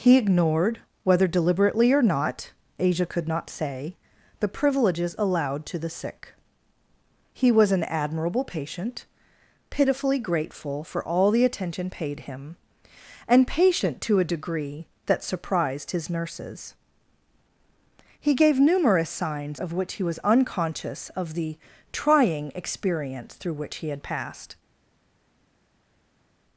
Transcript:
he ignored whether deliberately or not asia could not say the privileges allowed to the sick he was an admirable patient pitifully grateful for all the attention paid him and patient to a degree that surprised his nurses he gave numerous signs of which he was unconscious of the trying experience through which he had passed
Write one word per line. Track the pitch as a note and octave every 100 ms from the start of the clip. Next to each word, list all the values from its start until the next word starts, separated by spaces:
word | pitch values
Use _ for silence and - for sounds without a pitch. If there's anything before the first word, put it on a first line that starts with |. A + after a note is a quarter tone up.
he | B3 B3+
ignored | G#3 F3 E3 D#3 G3 A3+ _ _
whether | F#3 F3+ F#3
deliberately | F3+ E3 F3 G3+ A3 A#3+
or | C#4
not | A#3 C#3 D3+ - - _ _ -
asia | F#3 F3
could | F3+ F3 D#3
not | D#3+ -
say | - D3 C3 D3+ - _ _ _ _
the | G3
privileges | - C#4+ C4+ A3 E3 F3 -
allowed | G3 F3 C#3 D3 D#3
to | E3
the | D#3+
sick | - C3 - - _ _ _ _ _ _ _ _ _ _
he | - B3
was | A3 G3+
an | F#3+
admirable | - D#3+ D3 D#3+ E3 G#3
patient | C#4 E3 C#3+ - G#3 A#3+ - _ _ _ _ _ _
pitifully | - C4+ C4 C#4 C4+
grateful | G#3 E3 D#3 - D3 C#3+
for | D#3+ - -
all | F3 G3
the | A3+
attention | B3 - F3+ E3 F3+
paid | - D3 C#3+
him | C#3+ C3+ C#3+ E3+ _ _ _ - - - -
and | B3+
patient | B3+ - F#4 F4 F3+ B2+
to | - G3+
a | D#3+
degree | E3+ E3+ E3 C#3+ D3 D#3+ _
that | - F3+
surprised | - - - C#3 C#3 C#3+ -
his | F3 D#3
nurses | E3+ E3 - - G#2+ - _ _ _ _ _ _ _ _ _ _ _ _ _ _ _
he | D4
gave | C4 D#4 C4
numerous | C#4 F#4 D4 F3+ E3
signs | - E3 D3 D3 D3+
of | E3+
which | E3+ F#3
he | -
was | F3 D#3+
unconscious | G#3 A#3+ B3+ - E3 D#3+ - C#3 - -
of | E3+
the | D#3 D#3+ D#3 - - _
trying | - D4 D4+ A3+ D3+ D3
experience | - - - F#3+ E3 C#3 C3 -
through | - F3+
which | D3 D3 -
he | D#3
had | C#3+
passed | - C#3+ C3 - - - _ _ _ _ _ _ _ _ _ _ _ _ _ _ _ _ _ _ _